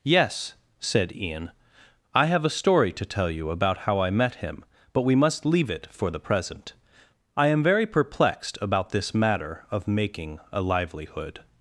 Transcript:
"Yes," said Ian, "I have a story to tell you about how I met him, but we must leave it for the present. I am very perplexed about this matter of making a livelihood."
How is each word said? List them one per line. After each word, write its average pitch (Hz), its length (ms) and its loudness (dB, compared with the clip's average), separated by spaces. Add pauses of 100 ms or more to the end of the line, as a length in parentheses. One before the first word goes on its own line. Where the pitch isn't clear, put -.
"Yes," 160 520 0 (240)
said - 360 0
Ian, 82 360 -6 (640)
"I 135 100 4
have 165 180 2
a 151 160 -2
story 151 320 4
to - 140 -6
tell 92 240 -2
you 80 220 -4
about 92 340 -2
how 101 140 2
I 92 100 2
met 117 260 0
him, - 300 -10 (280)
but 135 80 2
we 127 120 4
must 151 320 2
leave 160 240 2
it - 220 -8
for - 180 -4
the 80 120 -6
present. - 560 -4 (600)
I 147 120 2
am 151 160 2
very 208 240 2
perplexed - 760 0
about 98 300 -2
this 104 240 -4
matter 95 560 0
of 104 160 -4
making 101 520 -4 (140)
a 101 80 -4
livelihood." 80 840 -6 (160)